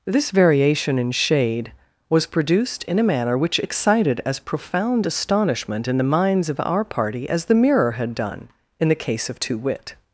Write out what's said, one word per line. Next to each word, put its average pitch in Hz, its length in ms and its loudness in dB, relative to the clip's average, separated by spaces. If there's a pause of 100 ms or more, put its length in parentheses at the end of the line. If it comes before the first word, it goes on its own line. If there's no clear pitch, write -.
This 262 260 0
variation 151 640 4
in 123 140 -2
shade 117 600 0 (360)
was 160 160 2
produced 170 600 -2
in 175 140 -2
a 226 40 2
manner 127 340 0
which 156 220 0
excited 202 680 0
as 135 140 -4
profound 208 680 -2
astonishment 156 840 -2
in 127 100 0
the 131 60 2
minds 175 460 2
of 139 100 -4
our 190 240 -2
party 120 460 -4
as 165 160 -2
the 226 100 4
mirror 226 360 4
had 117 240 -4
done 101 340 -6 (300)
in 160 100 2
the 156 60 4
case 120 340 -6
of 123 100 -10
Too 117 200 -4
wit. 131 380 -6 (180)